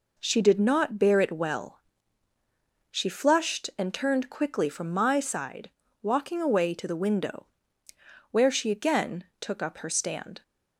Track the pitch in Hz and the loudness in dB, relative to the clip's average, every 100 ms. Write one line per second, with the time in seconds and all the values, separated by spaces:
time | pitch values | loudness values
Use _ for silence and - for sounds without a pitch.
0 | _ _ - 233 202 196 208 294 311 208 | _ _ -2 4 6 6 4 2 0 2
1 | 202 202 190 160 160 135 - _ _ _ | 4 4 2 0 -4 -4 -8 _ _ _
2 | _ _ _ _ _ _ _ _ _ - | _ _ _ _ _ _ _ _ _ -6
3 | 185 - 277 330 330 - - - 185 - | -6 0 4 4 2 -8 -10 -6 -6 -2
4 | 269 269 262 - 294 214 151 - 170 180 | 0 0 -2 -4 -2 0 -2 -2 -4 0
5 | 233 277 277 175 135 - - _ _ _ | 2 2 -2 -6 -8 -12 -18 _ _ _
6 | 202 262 277 349 320 202 175 170 180 165 | -2 -2 -2 -4 2 2 2 -4 -6 -2
7 | 196 208 156 - _ _ _ _ - _ | 0 0 -2 -8 _ _ _ _ -20 _
8 | - - _ 220 262 262 226 208 311 269 | -20 -20 _ 2 2 2 -2 0 2 0
9 | - 170 - _ - 202 160 - 165 - | 0 -8 -12 _ -8 -6 -6 -8 -4 -4
10 | 175 160 - 175 _ _ _ | -4 -8 -12 -18 _ _ _